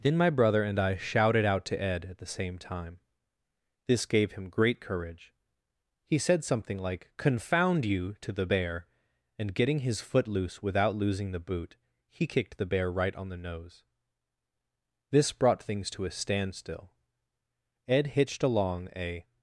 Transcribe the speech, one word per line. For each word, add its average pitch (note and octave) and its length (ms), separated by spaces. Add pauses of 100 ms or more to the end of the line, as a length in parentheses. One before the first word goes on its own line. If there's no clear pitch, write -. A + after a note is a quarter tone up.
Then D3+ 160
my E3+ 140
brother A2 320
and G2+ 160
I F#2+ 180
shouted A2 480
out G2 200
to - 160
Ed F#2 240
at F#2 120
the - 80
same F2+ 320
time. F2 420 (840)
This A#2+ 220
gave G#2+ 260
him F#2+ 160
great A2+ 300
courage. E2+ 540 (720)
He - 140
said F3 260
something G#2+ 340
like F#2 400
"Confound E3 680
you!" G2 360
to - 100
the F#2+ 160
bear, F2 420 (540)
and G#2 140
getting C#3 260
his B2 200
foot B2+ 280
loose F#2+ 340
without G2+ 320
losing G2+ 380
the F2 80
boot F2 340 (320)
he - 220
kicked - 300
the G2+ 80
bear F#2 260
right F#2+ 240
on F#2+ 120
the F2+ 80
nose. F2 460 (1300)
This D3 220
brought A#2+ 300
things G2+ 280
to G2 140
a F2 80
standstill. - 800 (960)
Ed C#3+ 220 (100)
hitched - 260
along F#2 500
a F2 320 (160)